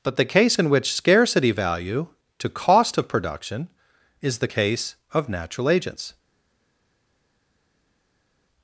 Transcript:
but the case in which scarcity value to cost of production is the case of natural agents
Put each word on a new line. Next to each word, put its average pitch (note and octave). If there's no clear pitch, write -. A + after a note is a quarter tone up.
but C3+
the D3+
case A3
in E3+
which C#3
scarcity F3+
value F#2+
to -
cost -
of C#3+
production G2+
is C3
the B2
case A2
of D3+
natural G2
agents -